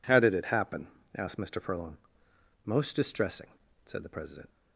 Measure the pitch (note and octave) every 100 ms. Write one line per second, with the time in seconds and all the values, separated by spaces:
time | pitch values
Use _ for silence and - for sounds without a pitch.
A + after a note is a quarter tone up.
0 | - B2+ A#2 F#2 - A#2 G2 D#2 - -
1 | _ - F#2 - G2 - - F2 E2+ D#2
2 | _ _ _ _ _ _ - A#2+ C#3+ -
3 | C3+ - G2 - - _ _ _ - G2+
4 | E2+ - D#2 C#2+ - _ _